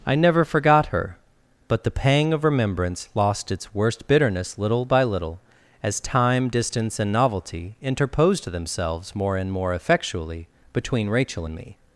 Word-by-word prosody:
I 130 - +2
never 170 +1 +5
forgot 150 -1 +5
her; 90 -3 -4 0.5
but - - -1
the - - -1
pang 145 +4 +3
of 155 -1 -1
remembrance 95 - 0
lost 105 -2 0
its 95 +1 -8
worst 110 +2 -1
bitterness, 100 -12 +2
little 110 +4 0
by 130 +1 +4
little, 90 -7 -4 0.4
as 105 0 -1
time, 125 +2 +2
distance, 115 -2 -2
and 105 -1 -1
novelty 100 -5 -1
interposed 145 +7 +1
themselves 85 +1 -5
more 100 -2 -2
and 95 0 -4
more 95 -1 -2
effectually 85 - -2 0.2
between 110 -6 -2
Rachel 120 -7 -1
and 80 0 -9
me. - - -16
110 Hz, 155 wpm, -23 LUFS, 90-130 Hz, 0.5 s, never